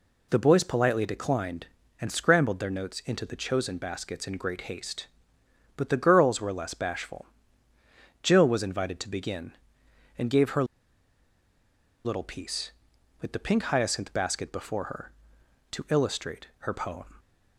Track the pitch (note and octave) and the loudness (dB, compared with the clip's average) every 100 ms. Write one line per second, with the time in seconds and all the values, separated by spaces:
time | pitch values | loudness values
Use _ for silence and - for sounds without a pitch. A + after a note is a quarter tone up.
0 | _ _ _ B2+ C3+ F3+ - A#2+ B2 A2+ | _ _ _ 4 8 6 4 2 2 2
1 | G2+ G2+ - C3 F2+ F2 - _ _ _ | -2 -2 0 0 -2 -8 -12 _ _ _
2 | A2+ - - E3+ B2+ F#2 G2 F#2+ F#2+ - | -8 0 4 6 4 0 -2 -2 -6 -8
3 | - A#2 G2+ - - C3 B2 F2+ F2+ E2+ | -8 -6 -6 -8 -2 -2 -2 -6 -6 -8
4 | - F2 - F#2+ F#2+ F2+ - F2+ - - | -10 -10 -8 -6 -6 -6 -10 -10 -10 -12
5 | - _ _ _ _ _ _ - C#3 C3+ | -14 _ _ _ _ _ _ -8 -2 2
6 | E3 F#3 C#3 A2 G2+ F#2 E2+ - F#2 F2 | 6 8 6 2 -4 -6 -8 -4 -4 -4
7 | - - - _ _ _ _ _ _ _ | -12 -14 -18 _ _ _ _ _ _ _
8 | - _ - F#3 C#3+ A2+ G2+ F#2+ F#2 F2 | -20 _ 6 8 8 4 0 -2 -4 -6
9 | G#2 G2 G#2+ F#2 E2+ - _ _ _ _ | -6 -6 -4 -6 -10 -18 _ _ _ _
10 | _ - A#2+ C#3 C#3 D3 B2+ _ _ _ | _ -6 2 4 4 2 -2 _ _ _
11 | _ _ _ _ _ _ _ _ _ _ | _ _ _ _ _ _ _ _ _ _
12 | A#2 G2 - - F2 - - _ _ _ | -6 -6 -8 -12 -8 -8 -8 _ _ _
13 | _ _ A#2 - - G#3+ - C3+ A2 - | _ _ -8 -8 0 0 2 0 0 -2
14 | G2+ G#2+ F#2 - F#2 F2+ - G#2+ F2 - | -4 -4 -4 -4 -6 -8 -6 -6 -6 -10
15 | - - - _ _ _ _ - - D3+ | -14 -20 -20 _ _ _ _ -12 0 2
16 | A#2+ - - D#2+ - _ - - G2+ F2 | 2 -2 -8 -12 -18 _ -8 -6 -8 -10
17 | - - _ _ _ | -14 -20 _ _ _